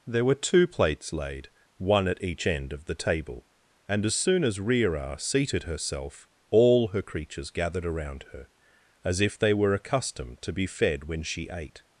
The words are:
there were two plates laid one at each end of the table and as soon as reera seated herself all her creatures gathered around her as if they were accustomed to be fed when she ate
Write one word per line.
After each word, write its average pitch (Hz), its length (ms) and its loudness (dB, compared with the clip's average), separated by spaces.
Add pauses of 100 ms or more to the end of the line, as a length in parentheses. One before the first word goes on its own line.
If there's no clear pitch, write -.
there 117 180 0
were 135 100 4
two 180 320 4
plates - 460 0
laid 69 360 -8 (280)
one 95 300 4
at 90 160 -2
each 90 240 -4
end 69 260 -2
of 73 120 -12
the 85 100 -6
table 78 520 -4 (400)
and 101 180 -2
as 107 100 0
soon 185 280 2
as 104 160 0
reera 90 600 0
seated 139 440 -2
herself 73 640 -8 (220)
all 120 400 6
her 98 120 -2
creatures - 480 -8
gathered 85 360 -2
around 76 460 -6
her 69 180 -16 (540)
as 90 180 0
if 104 180 0
they 107 140 4
were 104 200 4
accustomed 98 680 -4
to 92 120 -6
be 95 140 -2
fed 76 380 0
when 80 180 -6
she - 260 -8
ate 82 340 -12 (160)